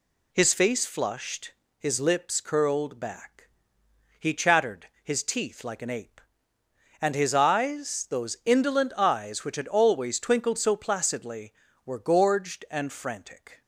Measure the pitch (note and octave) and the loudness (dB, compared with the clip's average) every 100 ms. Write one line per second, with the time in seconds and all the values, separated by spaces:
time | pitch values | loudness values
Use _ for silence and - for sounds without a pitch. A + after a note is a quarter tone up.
0 | _ _ _ - F3 - G3 B3 - - | _ _ _ 0 2 4 2 2 -6 -4
1 | A2+ A#2+ - - - _ _ _ D3 B2+ | -4 -4 -10 -12 -14 _ _ _ -4 0
2 | C#3+ F3 - - - D3+ D3 C#3+ D3 B2 | 0 0 -2 -8 -2 2 2 0 -4 -8
3 | A#2 F2+ - _ _ _ _ _ _ _ | -10 -10 -18 _ _ _ _ _ _ _
4 | _ _ D#3+ D3+ E3+ E3 C3 G2 - _ | _ _ -4 0 4 4 2 -12 -20 _
5 | - C#3+ - B3 D#3 - B2 A2 A#2+ A#2+ | -4 -4 -2 -6 -6 -8 -12 -10 -6 -6
6 | F#2+ _ _ _ _ _ _ _ _ _ | -8 _ _ _ _ _ _ _ _ _
7 | D#3 C#3 C#3 C#3 C#3+ G3 C4+ D4 C#4 - | -2 0 2 4 4 4 0 -6 -8 -8
8 | - C3 A#2 - - B3+ C#4 C4+ C4 - | -4 -6 -4 -6 2 4 4 0 -2 2
9 | F#3+ A#2 G#2 G#2+ D3 D3+ C#3 G3+ A3+ D3+ | 2 2 -4 -8 -8 -8 -2 4 4 4
10 | B2 - - A#3+ A#3 A3+ A3 G#3 - G3 | -2 -4 0 0 2 0 0 0 -2 -2
11 | - B2 A#2 A2+ G#2+ _ _ _ - B2+ | -2 -4 -8 -12 -12 _ _ _ -10 -6
12 | - F3 G3 G3 F#3 - - D3+ C#3+ - | 4 6 6 2 -4 -14 -8 -6 -6 -8
13 | C3 G#2+ - - - - | -8 -10 -14 -20 -20 -20